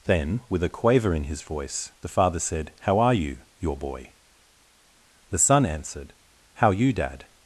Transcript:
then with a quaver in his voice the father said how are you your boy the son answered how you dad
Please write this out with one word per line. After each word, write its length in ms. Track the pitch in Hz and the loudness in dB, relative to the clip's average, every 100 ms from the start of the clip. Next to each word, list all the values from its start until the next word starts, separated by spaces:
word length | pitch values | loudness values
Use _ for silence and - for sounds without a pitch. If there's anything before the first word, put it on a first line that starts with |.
then 380 | - 90 73 113 - | 2 2 2 -4 -2
with 140 | 90 | -2
a 60 | 85 | -2
quaver 440 | - 117 127 107 | 0 4 4 2
in 120 | 80 | 0
his 160 | 71 78 | -2 -8
voice 500 | - 76 69 - - _ | -6 -8 -6 -10 -12 _
the 60 | - | -4
father 320 | - 90 82 | 2 2 0
said 320 | - 82 76 - | -4 -6 -6 -6
how 180 | - 101 | 0 2
are 140 | 120 | 4
you 260 | 123 73 62 - _ | 2 -2 -8 -16 _
your 180 | 85 69 | -6 -4
boy 360 | 71 65 64 _ _ _ _ _ _ _ _ _ _ _ _ | -8 -10 -16 _ _ _ _ _ _ _ _ _ _ _ _
the 80 | 90 | 0
son 280 | - 143 | 4 4
answered 480 | 107 78 - 73 69 _ _ _ _ | 4 -2 -8 -14 -16 _ _ _ _
how 160 | - 113 | 2 2
you 200 | 95 131 | 4 0
dad 340 | 92 67 65 - _ | 0 -4 -8 -20 _